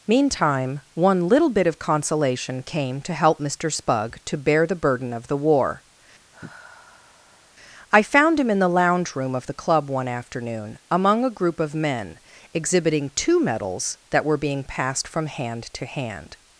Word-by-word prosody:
Meantime, 150 - +2
one 180 0 +3
little 295 - +5
bit 195 -6 +2
of 165 -1 0
consolation 145 -5 -1
came 140 -3 -5
to 175 - -6
help 160 -2 +3
Mister 145 +2 -4
Spugg 115 -6 -2
to 170 - -4
bear 155 +2 +3
the 195 - -3
burden 130 -7 -1
of 115 +1 -10
the 145 - -1
war. 150 +1 +2 2.1
I 210 0 +8
found 300 +7 +5
him 250 -6 +2
in 200 - +2
the 185 -1 +4
lounge 175 -1 +2
room 130 -1 -4
of 125 - -6
the 140 - -7
club 155 -5 +1
one 130 -1 -3
afternoon 120 -2 -8
among 200 +7 +3
a 260 - 0
group 175 -6 -2
of 160 -1 -3
men, 125 - -4 0.3
exhibiting 160 -3 +1
two 345 +1 +3
medals 105 - -3
that - - +3
were 150 +1 +1
being 140 -2 -3
passed 130 0 -3
from 165 -2 -4
hand 115 -5 -7
to - - -8
hand. - - -9
155 Hz, 165 wpm, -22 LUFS, 130-180 Hz, 2.1 s, I